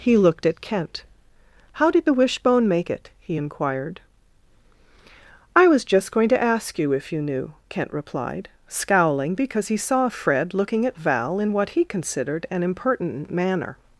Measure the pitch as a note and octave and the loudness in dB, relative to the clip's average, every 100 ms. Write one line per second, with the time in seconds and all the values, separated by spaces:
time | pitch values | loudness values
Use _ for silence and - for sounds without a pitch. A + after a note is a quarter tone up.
0 | B3 A3+ F3+ - E3 D#3+ - G#3+ D#3 - | 4 6 6 4 -2 -2 -6 -4 -4 -10
1 | - _ _ _ _ _ _ - D#4 E4+ | -18 _ _ _ _ _ _ 0 4 4
2 | D#4+ B3+ C4 - B3+ B3 A3 E3+ F3 A#2+ | 2 4 2 2 2 4 4 2 0 -6
3 | - _ - D#3 D3 - C#3+ C3+ D3 F#3 | -8 _ -6 -4 -4 -4 -4 -2 -8 -12
4 | _ _ _ _ _ _ _ _ _ _ | _ _ _ _ _ _ _ _ _ _
5 | - - - - _ - F4+ C#4 - F#3+ | -20 -20 -20 -20 _ 4 6 4 4 2
6 | - A3+ A3 B3 A#3+ A3+ - - D3 C3+ | 2 0 2 2 2 -2 -4 -4 -2 -2
7 | - D#3+ D3 C3 - - _ F#3+ - D3+ | -2 -6 -4 -4 -6 -14 _ -8 -6 -6
8 | - C#3+ - F#3 - _ _ - - G3 | -6 -6 -6 -8 -12 _ _ -10 2 4
9 | E3 C#3 C#3 F#3 C4+ G#3+ G3 G#3+ - C4 | 4 2 -2 -2 -2 -4 -2 -4 0 0
10 | B3+ - - C3+ F3 F#3+ G3 A3 B3 - | 0 -2 0 0 0 -4 -2 -2 -2 -2
11 | D#3+ B2+ A#2+ F#3+ G#3 G3+ G3+ E4 E4+ G3 | -2 0 -2 -2 -2 0 0 -2 -2 -4
12 | D3 - B2+ D#3 - F#3 F3 F#3 B3+ A#3+ | -6 -4 -4 -6 -6 -4 -2 -2 -2 -2
13 | E3+ B2 D3 E3 F#3 F#3 - C3 _ | -4 -6 -6 -4 -2 -2 -4 -12 _